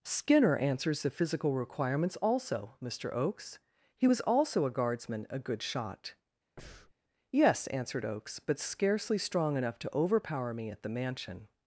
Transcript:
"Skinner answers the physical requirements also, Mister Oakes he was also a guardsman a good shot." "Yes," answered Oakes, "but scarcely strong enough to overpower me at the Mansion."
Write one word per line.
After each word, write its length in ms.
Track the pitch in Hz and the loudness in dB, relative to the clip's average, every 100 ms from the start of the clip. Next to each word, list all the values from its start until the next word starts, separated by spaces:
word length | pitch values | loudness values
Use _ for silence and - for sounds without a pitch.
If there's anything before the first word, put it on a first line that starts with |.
"Skinner 540 | - - - 302 214 139 | -6 -6 6 8 8 4
answers 460 | 143 131 160 147 | 2 2 0 0
the 80 | 139 | -2
physical 420 | - 165 151 151 | 0 0 2 0
requirements 640 | 131 120 - 131 139 175 - | 0 -4 -2 0 2 0 0
also, 560 | 220 254 - 113 104 - | 0 0 0 -4 -4 -8
Mister 320 | 123 - 123 | -8 -6 -4
Oakes 460 | 117 147 - - - _ _ _ | -2 -2 -4 -14 -18 _ _ _
he 120 | _ 254 | _ 2
was 160 | 247 | 4
also 420 | - 247 302 190 | 2 2 2 2
a 60 | 139 | 0
guardsman 560 | 120 120 120 - 110 110 | 2 0 0 -4 -6 -4
a 100 | 135 | -6
good 220 | 127 107 | -4 -4
shot." 540 | - 135 107 98 - - _ _ _ - - - - _ _ _ _ | -2 -4 -6 -8 -14 -18 _ _ _ -18 -18 -20 -20 _ _ _ _
"Yes," 340 | 269 277 131 - | 4 4 4 -4
answered 380 | 131 123 135 | -6 -4 -4
Oakes, 340 | 113 107 - - | -4 -6 -10 -8
"but 220 | - 139 | -4 -2
scarcely 580 | - - 196 208 - 208 | -4 0 0 0 0 -2
strong 380 | - 180 156 139 | 0 0 0 0
enough 240 | 123 - | -2 -4
to 120 | - | -4
overpower 640 | 139 175 220 214 139 123 | 0 2 0 0 -4 -4
me 160 | 113 110 | -4 -8
at 120 | 104 | -8
the 60 | 107 | -6
Mansion." 600 | 117 127 127 - 90 107 _ | -4 -4 -4 -8 -12 -14 _